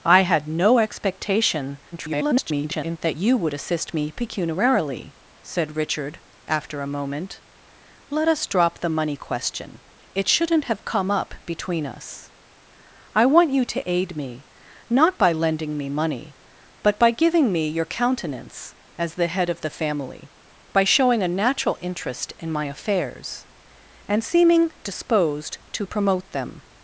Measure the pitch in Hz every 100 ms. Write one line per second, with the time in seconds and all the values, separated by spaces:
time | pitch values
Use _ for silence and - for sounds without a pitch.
0 | 170 185 180 165 147 160 190 247 214 -
1 | 202 - - 226 220 156 135 143 - 170
2 | 156 147 294 240 - 147 151 165 156 165
3 | 165 147 202 254 165 143 - 165 - 160
4 | 151 - 233 - 165 160 240 240 151 127
5 | 143 - _ _ - - 151 151 151 -
6 | 139 160 - - - 151 - 143 143 143
7 | 139 143 190 - _ _ - - - -
8 | - 294 320 311 - 190 170 - 165 160
9 | 151 143 - 120 - - - - - -
10 | - 196 190 - 339 330 277 208 - 214
11 | 185 196 - - - 165 - 170 143 -
12 | - - - - - _ _ - - -
13 | - 208 247 311 330 269 247 - - 180
14 | 180 156 135 120 - - - - - 240
15 | 330 - 185 160 160 156 151 151 139 143
16 | 160 123 - - - - - - 208 208
17 | 233 226 330 330 254 175 156 160 160 -
18 | 247 254 160 127 - - - - - -
19 | 170 180 170 180 175 165 151 - 156 147
20 | 131 120 - _ - - - 196 196 -
21 | 254 233 180 180 226 269 233 - 180 180
22 | 139 123 - - 165 156 147 139 - 196
23 | 131 117 131 - - - - - - -
24 | - 220 - 339 339 339 330 - - -
25 | - 220 160 147 - - - - 196 214
26 | 202 185 - 143 127 - - -